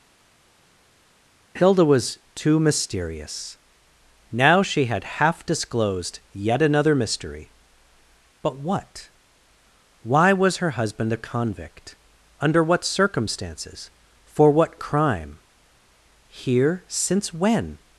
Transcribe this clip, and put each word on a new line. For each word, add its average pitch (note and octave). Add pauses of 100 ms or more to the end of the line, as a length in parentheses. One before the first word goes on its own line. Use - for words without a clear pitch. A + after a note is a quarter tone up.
(1600)
Hilda F3+
was C3+ (160)
too D#3
mysterious. E2+ (760)
Now C#3+
she D3+
had G#2
half D#3
disclosed G#2+ (100)
yet A2
another D3
mystery. E2+ (920)
But C#3
what? - (920)
"Why D#3+
was F#3
her D#3+
husband A2+
a A2
convict? G#2 (440)
Under D#3
what E3+
circumstances? G#2 (340)
For D3+
what D3+
crime? F#2 (880)
Here? C#3+
Since -
when?" D#3+ (200)